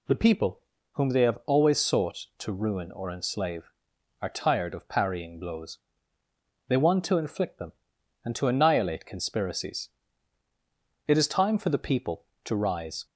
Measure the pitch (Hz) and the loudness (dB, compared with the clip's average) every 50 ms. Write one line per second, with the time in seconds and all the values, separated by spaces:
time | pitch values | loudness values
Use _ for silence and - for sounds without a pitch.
0 | _ - 135 - - 226 220 - - 92 - _ _ _ _ _ _ _ _ - | _ 0 0 4 6 4 4 4 2 -2 -2 _ _ _ _ _ _ _ _ -2
1 | 139 131 127 131 123 120 107 - _ - 139 147 151 151 147 - - - - 117 | 0 2 4 4 4 4 2 0 _ 2 4 4 6 4 4 2 0 2 2 2
2 | 92 85 - - - _ _ _ - - 98 95 107 107 101 92 87 87 92 90 | 2 0 -4 -10 -16 _ _ _ -6 -6 -4 -2 -2 -2 -2 -4 -6 -8 -10 -8
3 | 95 90 90 90 92 - - 107 95 87 85 82 - _ _ _ _ _ _ _ | -8 -8 -6 -6 -8 -6 -4 -4 -4 -4 -4 -6 -10 _ _ _ _ _ _ _
4 | _ _ _ _ 101 92 - - - 160 135 104 87 87 90 85 - _ - 120 | _ _ _ _ -8 -8 -8 -2 0 0 0 2 -2 -4 -6 -10 -12 _ -2 0
5 | 101 95 92 87 85 82 85 82 87 87 82 80 80 80 - _ _ _ _ _ | 0 0 -2 -4 -6 -10 -10 -10 -8 -6 -6 -8 -10 -12 -16 _ _ _ _ _
6 | _ _ _ _ _ _ _ _ _ _ _ _ _ _ 127 131 143 165 185 190 | _ _ _ _ _ _ _ _ _ _ _ _ _ _ 0 4 4 4 2 2
7 | 185 - 196 165 156 143 - - 180 - _ _ 90 82 _ _ _ _ _ _ | 0 0 0 0 0 -4 -4 -4 -4 -4 _ _ -12 -12 _ _ _ _ _ _
8 | _ _ _ _ _ 120 117 - 139 127 123 135 151 160 156 127 101 90 80 80 | _ _ _ _ _ -6 -4 0 0 0 2 4 4 4 4 4 2 0 -2 -6
9 | - - - 92 - - - 110 98 92 - - - - - - - _ _ _ | -8 -12 -10 -8 -8 -4 -2 -2 -2 -2 -4 -6 -8 -8 -8 -10 -12 _ _ _
10 | _ _ _ _ _ _ _ _ _ _ _ _ _ _ _ _ _ _ _ _ | _ _ _ _ _ _ _ _ _ _ _ _ _ _ _ _ _ _ _ _
11 | _ - 147 156 151 - - - 190 208 220 202 - 165 143 139 - - 139 127 | _ 2 2 4 2 2 2 0 2 2 0 0 0 0 -2 -2 0 0 -2 0
12 | - - 82 - _ _ _ _ _ - 113 104 104 98 90 85 82 80 - - | 0 -4 -6 -6 _ _ _ _ _ -2 -2 0 0 0 -2 -2 -6 -8 -10 -12
13 | - _ _ | -14 _ _